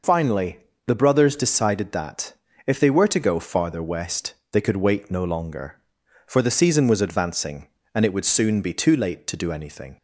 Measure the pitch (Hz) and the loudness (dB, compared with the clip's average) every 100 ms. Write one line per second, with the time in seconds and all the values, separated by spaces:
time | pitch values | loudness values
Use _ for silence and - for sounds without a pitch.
0 | - 170 143 101 92 - _ _ - 110 | 2 2 2 0 -2 -8 _ _ -4 2
1 | 139 143 143 143 127 - 110 101 98 87 | 4 6 4 2 -2 0 0 0 -4 -6
2 | 76 - - _ _ _ - 135 147 143 | -8 -10 -12 _ _ _ -4 2 4 4
3 | 208 180 107 82 - 92 85 82 82 82 | 2 2 0 -2 -2 -2 -2 -6 -6 -6
4 | 85 - - _ _ 104 - 95 101 101 | -6 -8 -10 _ _ 0 0 0 0 0
5 | - 92 90 82 82 78 69 _ _ _ | -2 -4 -2 -4 -6 -10 -12 _ _ _
6 | _ _ _ 131 120 - 175 151 127 104 | _ _ _ 0 0 2 2 4 4 2
7 | 98 95 87 - - 71 - _ _ - | 2 0 -4 -4 -8 -10 -18 _ _ 0
8 | 110 95 - - 110 107 92 - - 156 | 0 0 -2 0 2 0 -2 0 2 2
9 | 98 87 - 82 87 76 73 - 67 67 | 0 -6 -10 -6 -6 -6 -10 -14 -18 -16